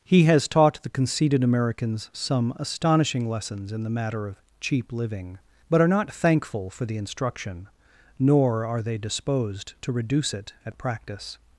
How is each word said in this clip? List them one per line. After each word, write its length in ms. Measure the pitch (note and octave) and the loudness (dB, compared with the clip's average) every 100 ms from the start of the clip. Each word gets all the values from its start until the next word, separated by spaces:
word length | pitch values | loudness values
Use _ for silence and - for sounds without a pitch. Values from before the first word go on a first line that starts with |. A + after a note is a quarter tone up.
He 180 | _ F#3 | _ 6
has 240 | D#3+ D#3 - | 8 6 4
taught 320 | D#3+ D3+ - | 4 4 4
the 80 | - | -8
conceited 540 | - B2+ - D3+ C#3 | -2 -2 0 2 4
Americans 640 | B2 A#2+ A#2+ A2 A#2 G#2+ - | 4 2 0 -2 -4 -4 -8
some 400 | - - C3+ A#2 - | -12 -2 0 0 -4
astonishing 720 | C#3+ - E3 D#3+ D3 B2+ A#2 | -8 -2 2 4 2 -2 -4
lessons 420 | A2+ - G2+ G2 | -6 -6 -10 -8
in 120 | A2 | -6
the 60 | A2 | -4
matter 380 | A#2 A2 A2 G#2 | -4 -4 -6 -8
of 140 | G2 _ _ | -12 _ _
cheap 340 | - C#3 - | -2 -2 -2
living. 440 | A#2 A#2 G#2 F2+ F#2 _ _ _ | -6 -6 -6 -10 -14 _ _ _
But 120 | E3 | 2
are 60 | E3 | 4
not 260 | G3 G#3 | 2 -2
thankful 560 | - E3+ D#3 - A2 F#2+ | 0 2 2 0 -8 -8
for 160 | - | -8
the 120 | A#2 A2 | -6 -6
instruction, 720 | G2+ - B2+ - G#2+ F2 G2 _ _ _ _ - | -8 -4 -6 -4 -10 -10 -14 _ _ _ _ 0
nor 480 | C3+ D3 C3 A2+ | 4 6 4 0
are 160 | A2+ A#2 | -2 -4
they 160 | A2 A2+ | -4 -6
disposed 760 | G#2+ - - C3+ A2 G2 - - | -6 -6 -2 -2 -2 -6 -14 -10
to 100 | - | -4
reduce 420 | A#2+ A2+ C#3+ C#3+ | -4 0 0 0
it 200 | G2+ G#2+ _ | -6 -12 _
at 120 | A2 - | -14 -8
practice. 640 | B2+ A2+ - G2+ - - _ | -6 -6 -8 -12 -12 -18 _